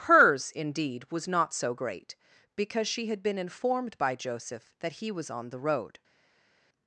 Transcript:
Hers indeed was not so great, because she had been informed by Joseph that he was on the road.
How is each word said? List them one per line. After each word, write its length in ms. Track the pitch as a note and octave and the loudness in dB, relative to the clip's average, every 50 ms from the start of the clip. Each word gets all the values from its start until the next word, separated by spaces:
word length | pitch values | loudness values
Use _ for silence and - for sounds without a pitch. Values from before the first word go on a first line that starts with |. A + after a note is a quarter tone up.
| - | 6
Hers 440 | - E4+ D#4+ C4 F3+ C#3+ C3 - - | 8 10 10 10 8 6 2 -2 -8
indeed 640 | - - D#3 D3+ C#3+ D#3+ D#3 C#3 A#2+ B2 - _ | -6 -4 -4 -2 -2 -2 -2 -2 -4 -6 -8 _
was 160 | E3 E3+ - | -6 -6 -2
not 260 | F#3 F#3 F3 D#3+ D3+ - | 0 2 2 2 2 0
so 220 | - - B2 B2 | -4 -2 -2 -2
great, 420 | A#2+ C3 A2+ F#2+ E2+ - - - _ _ _ - - _ _ _ | -2 -4 -6 -6 -8 -12 -18 -20 _ _ _ -20 -20 _ _ _
because 320 | - G#3 G3+ - A3+ A3 | -4 -4 -2 -2 -2 -2
she 220 | - - - A#3 | -2 -4 -4 -4
had 120 | A3 A3 G3 | -4 -4 -2
been 200 | F#3+ G#3+ G3 G3 | -2 -2 -2 -2
informed 580 | F3+ F3+ - - - B3 B3+ B3+ B3+ A#3 - | -4 -6 -6 -2 0 0 0 0 -2 -6 -2
by 160 | _ C#3+ C3 C3 | _ 0 0 0
Joseph 640 | B2 - B2+ A#2+ A#2 - - B2 A2 - _ _ | -2 -4 -6 -6 -6 -8 -10 -12 -12 -14 _ _
that 240 | _ - E3+ C#3+ - | _ -8 -8 -6 -6
he 80 | A3 A3 | -8 -6
was 180 | G3+ E3+ D3 | -6 -6 -6
on 220 | - A#2 A#2+ A#2 A#2+ | -6 -8 -8 -8 -8
the 80 | B2+ | -10
road. 400 | B2+ C3+ D#3 D3+ B2+ G2 D2+ - - _ _ _ _ _ _ _ _ _ _ _ _ _ _ _ _ _ | -4 0 0 0 0 -2 -6 -14 -20 _ _ _ _ _ _ _ _ _ _ _ _ _ _ _ _ _